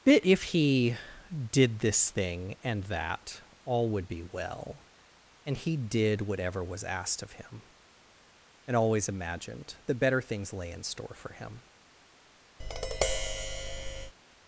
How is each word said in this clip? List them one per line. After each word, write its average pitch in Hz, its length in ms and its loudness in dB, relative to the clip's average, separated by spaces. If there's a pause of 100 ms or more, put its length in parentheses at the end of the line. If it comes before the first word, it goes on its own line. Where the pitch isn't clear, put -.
Bit 285 200 8
if 185 220 6
he 131 500 4 (560)
did 120 300 6
this - 280 4
thing 90 540 -2
and 107 220 -2
that, 82 560 -6 (240)
all 120 240 2
would 98 180 0
be 85 140 -6
well, - 640 -8 (580)
and 135 140 -2
he 165 180 -2
did 107 460 0
whatever 92 420 -2
was 92 200 -8
asked 92 400 -4
of - 100 -14
him, - 300 -16 (1040)
and 123 100 2
always 110 320 4
imagined 90 680 -8 (100)
that 139 80 2
better 131 260 2
things 104 320 -6
lay 90 180 -8
in 87 120 -10
store - 340 -8
for - 160 -14
him. 110 300 -14 (2750)